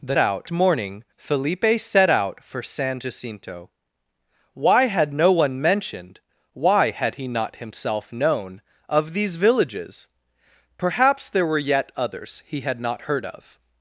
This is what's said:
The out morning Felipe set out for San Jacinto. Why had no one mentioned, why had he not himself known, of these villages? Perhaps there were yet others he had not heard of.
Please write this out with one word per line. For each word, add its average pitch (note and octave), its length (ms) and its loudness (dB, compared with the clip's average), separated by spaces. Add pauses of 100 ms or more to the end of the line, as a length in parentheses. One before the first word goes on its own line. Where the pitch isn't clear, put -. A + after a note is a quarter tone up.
The C3+ 140 -4
out G#2 320 0
morning C3+ 540 0 (140)
Felipe F3 640 0
set F#3+ 280 4
out G#2 320 0
for - 220 -10
San C3 380 -4
Jacinto. G2+ 680 -10 (840)
Why F#3+ 320 4
had F#3 260 0
no D#3+ 220 4
one C#3 280 2
mentioned, C#3+ 600 -2 (320)
why D#3 380 2
had A2+ 240 -2
he C3+ 120 -8
not A#2 300 -4
himself A2 560 -6
known, A#2 480 -2 (300)
of D#3 240 0
these G3 220 -2
villages? D#3+ 680 0 (680)
Perhaps A3+ 540 0
there F3+ 160 2
were D3 260 0
yet C3+ 240 0
others - 500 -6
he C#3 140 -6
had B2 180 -4
not A#2+ 240 -4
heard C#3 220 -4
of. - 340 -14 (220)